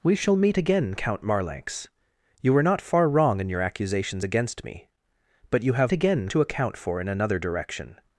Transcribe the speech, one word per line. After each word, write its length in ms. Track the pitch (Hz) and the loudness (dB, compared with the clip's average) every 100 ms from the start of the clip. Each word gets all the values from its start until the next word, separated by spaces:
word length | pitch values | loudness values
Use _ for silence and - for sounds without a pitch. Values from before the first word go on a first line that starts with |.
"We 120 | 160 | 2
shall 200 | 202 - | 2 2
meet 220 | 196 202 196 | 4 4 2
again, 380 | 160 190 110 | 2 2 0
Count 260 | 95 - 104 | -2 -4 -4
Marlanx. 680 | 104 104 87 69 - - - _ _ _ _ _ | -2 -2 -2 -8 -10 -12 -14 _ _ _ _ _
You 120 | 127 | 2
were 100 | 139 | 4
not 180 | 160 196 | 4 0
far 260 | - 170 165 | 0 2 4
wrong 320 | 147 147 98 | 4 2 2
in 100 | 95 | -2
your 120 | 90 | -2
accusations 640 | 92 - 98 98 - 95 | -2 -2 -2 -2 -2 -4
against 400 | 95 110 120 - | -2 -2 -2 -8
me, 260 | - - _ _ _ _ _ _ _ | -14 -16 _ _ _ _ _ _ _
but 120 | 127 | 0
you 100 | 123 | 2
have 200 | 127 127 | 2 0
again 380 | 180 185 170 95 | 2 2 2 0
to 120 | 160 | 0
account 340 | 147 - 143 - | 0 0 -4 -4
for 220 | - 90 | -6 -4
in 80 | 95 | -4
another 300 | 98 104 92 | -2 0 0
direction." 600 | 87 87 80 - 64 - _ | -2 -4 -6 -12 -14 -18 _